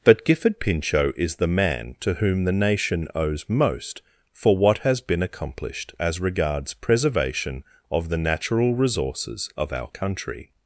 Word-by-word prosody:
But 460 - +8
Gifford 165 +7 +3
Pinchot 85 -9 +1
is 85 -1 -1
the - - +1
man 85 -9 0
to - - -1
whom 95 -3 +1
the 90 - +2
nation 100 -5 +1
owes 75 -1 -2
most - - 0 0.3
for - - +4
what 105 +2 +5
has 130 -2 +1
been 90 -8 -1
accomplished 90 - -7
as 85 +1 -1
regards 75 -6 -1
preservation 75 - 0 0.3
of 85 0 -1
the 85 -1 -1
natural 115 +10 +1
resources 120 - -1
of - - -3
our - - -5
country. 95 -1 -6
90 Hz, 150 wpm, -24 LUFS, 80-115 Hz, 0.3 s, But